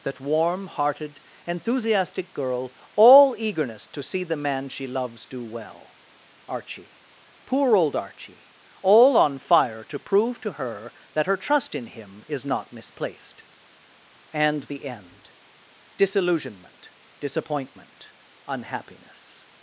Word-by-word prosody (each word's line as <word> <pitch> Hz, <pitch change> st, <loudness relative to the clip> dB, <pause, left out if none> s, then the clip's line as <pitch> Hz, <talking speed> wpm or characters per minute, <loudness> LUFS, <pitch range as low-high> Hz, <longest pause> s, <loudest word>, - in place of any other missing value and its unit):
That 135 Hz, -, -6 dB
warm 165 Hz, +7 st, 0 dB
hearted, 145 Hz, -1 st, -4 dB, 0.2 s
enthusiastic 190 Hz, 0 st, -1 dB
girl, 130 Hz, -2 st, -4 dB, 0.2 s
all 260 Hz, +4 st, +10 dB
eagerness 155 Hz, -, -3 dB
to 145 Hz, -, -9 dB
see 185 Hz, +7 st, -2 dB
the 165 Hz, -2 st, -3 dB
man 140 Hz, -2 st, -3 dB
she 135 Hz, 0 st, -6 dB
loves 125 Hz, -2 st, -6 dB
do 125 Hz, -2 st, -9 dB
well 115 Hz, -1 st, -13 dB, 0.5 s
Archie, -, -, -9 dB, 0.4 s
poor 260 Hz, -3 st, +3 dB
old 165 Hz, -7 st, +2 dB
Archie, -, -, -9 dB, 0.3 s
all 235 Hz, +7 st, +7 dB
on 145 Hz, -9 st, +4 dB
fire 110 Hz, -4 st, +2 dB
to 145 Hz, +5 st, -8 dB
prove 225 Hz, +5 st, 0 dB
to 210 Hz, -4 st, -5 dB
her 120 Hz, -5 st, -8 dB, 0.2 s
that 155 Hz, +2 st, 0 dB
her 195 Hz, 0 st, +2 dB
trust 290 Hz, +7 st, +1 dB
in 120 Hz, -, -5 dB
him 105 Hz, -2 st, -16 dB
is 145 Hz, -4 st, -4 dB
not 140 Hz, -, -4 dB
misplaced, -, -, -8 dB, 0.9 s
and 150 Hz, -1 st, +1 dB
the 140 Hz, +1 st, -10 dB
end 100 Hz, -7 st, -12 dB, 0.7 s
Disillusionment 175 Hz, -, -1 dB, 0.3 s
Disappointment 145 Hz, 0 st, -6 dB, 0.3 s
Unhappiness.' -, -, -10 dB
150 Hz, 120 wpm, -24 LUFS, 130-195 Hz, 0.9 s, all